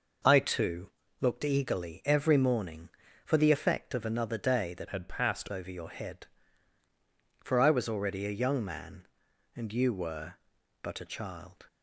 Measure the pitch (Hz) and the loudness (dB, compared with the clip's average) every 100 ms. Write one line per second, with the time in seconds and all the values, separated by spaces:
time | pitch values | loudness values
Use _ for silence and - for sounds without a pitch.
0 | _ _ 131 147 - - 101 87 95 _ | _ _ 6 6 4 0 0 -2 -10 _
1 | _ _ 127 - 147 139 127 98 87 82 | _ _ -2 0 0 0 0 -2 -4 -6
2 | 143 147 160 143 131 120 90 80 87 _ | 0 2 4 4 6 2 -2 -8 -16 _
3 | - - - 156 151 147 - 143 - 123 | -20 -20 0 4 6 4 2 -2 -2 -4
4 | 113 113 113 110 135 123 87 87 90 95 | -2 -2 -2 -2 2 2 0 -6 -8 -8
5 | 90 - 123 101 - 98 92 90 82 - | -6 -2 -2 -2 -6 -8 -6 -8 -10 -8
6 | 101 82 - _ _ _ _ _ _ _ | -10 -10 -18 _ _ _ _ _ _ _
7 | _ _ _ _ - 127 139 139 113 107 | _ _ _ _ -2 4 4 2 0 -2
8 | 101 95 101 104 127 139 98 78 80 87 | -2 -2 -4 -2 0 0 -2 -6 -10 -16
9 | - _ _ _ _ - 110 113 127 95 | -20 _ _ _ _ -10 -6 0 0 0
10 | 85 78 80 90 _ _ _ _ 90 - | -4 -4 -10 -14 _ _ _ _ -10 -10
11 | 90 - 101 85 87 - - _ | -12 -8 -8 -8 -14 -18 -20 _